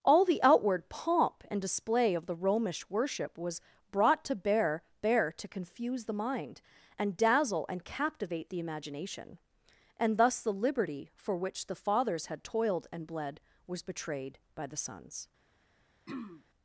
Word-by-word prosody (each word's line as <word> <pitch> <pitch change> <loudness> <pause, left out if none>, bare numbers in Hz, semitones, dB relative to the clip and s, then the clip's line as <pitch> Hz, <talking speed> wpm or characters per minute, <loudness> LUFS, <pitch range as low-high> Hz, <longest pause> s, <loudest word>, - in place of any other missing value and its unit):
All 320 +7 +9
the 345 -3 +3
outward 205 - +6
pomp 335 0 +1
and 205 -1 -1
display 225 +2 +2
of 165 -1 -4
the 180 - -4
Romish 195 0 0
worship 230 - -2
was 170 0 -5 0.3
brought 290 +10 +5
to 270 - -1
bear 200 -5 +2 0.2
bear 220 -7 +4
to 205 - -10
confuse 225 +6 -6
the 220 - -4
mind, 225 +6 -4 0.4
and 205 -4 -2
dazzle 225 - +4
and 180 -1 -6
captivate 205 - -4
the 180 - -5
imagination; 155 +1 -8 0.6
and 220 -2 +2
thus 245 +2 +5
the 220 - 0
liberty 195 - -1
for 205 - -3
which 190 +2 -4
the 190 - -5
fathers 205 -4 0
had 155 -2 -9
toiled 225 -7 -1
and 165 -2 -8
bled 155 -3 -7 0.3
was 180 -1 -7
betrayed 145 -7 -7 0.2
by - - -7
the - - -14
sons. - - -7
200 Hz, 150 wpm, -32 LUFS, 170-230 Hz, 0.6 s, All